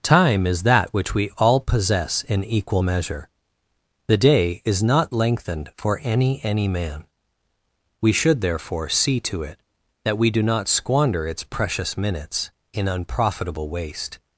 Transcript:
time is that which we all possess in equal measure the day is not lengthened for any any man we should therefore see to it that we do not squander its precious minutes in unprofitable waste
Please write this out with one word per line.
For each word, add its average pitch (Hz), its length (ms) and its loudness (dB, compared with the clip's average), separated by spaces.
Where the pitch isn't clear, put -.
time 131 440 4
is 90 160 -2
that 113 300 4
which 98 200 -2
we 101 240 0
all 120 220 4
possess 98 680 0
in 98 160 0
equal 104 380 0
measure 90 500 -2
the 110 100 4
day 101 480 4
is 98 160 0
not 135 300 2
lengthened 113 680 -2
for 104 280 -2
any 131 380 0
any 104 260 0
man 82 340 -4
we 110 120 4
should 156 280 2
therefore 82 480 -4
see 135 320 0
to 85 220 -6
it - 160 -12
that 107 120 0
we 113 140 4
do 107 100 2
not 110 280 0
squander 123 580 0
its 80 160 -6
precious - 540 -4
minutes 95 540 -4
in 98 140 -2
unprofitable 90 800 -2
waste 80 520 -8